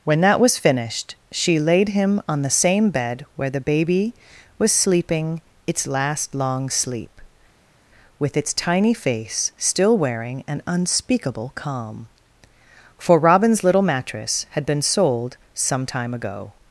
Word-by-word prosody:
When 155 +1 +2
that 200 +2 +5
was 250 +2 +5
finished 120 - -1 0.2
she 170 -3 +1
laid 175 +7 +3
him 200 0 +1
on 150 -2 -2
the 135 - -3
same 190 - +4
bed 125 -3 -4
where 135 0 -4
the 140 +1 -5
baby 180 - 0 0.4
was 220 -1 +3
sleeping 165 -4 +1 0.3
its 170 0 -1
last 140 +3 -2
long 130 -1 -3
sleep, 125 -3 -3 1.0
with 145 +1 -3
its 145 - 0
tiny 190 +7 +2
face 120 - -2
still 210 +6 +3
wearing 125 - -4
an 145 -2 -6
unspeakable 175 - -1
calm; 115 -5 -9 0.9
for 170 -2 +5
Robin's 195 +6 +5
little 185 +2 +4
mattress 130 - -2
had 150 -2 -4
been 145 0 -2
sold 125 - +1 0.2
some 130 -2 -1
time 120 -1 -5
ago. 100 -4 -9
150 Hz, 140 wpm, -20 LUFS, 130-185 Hz, 1.0 s, that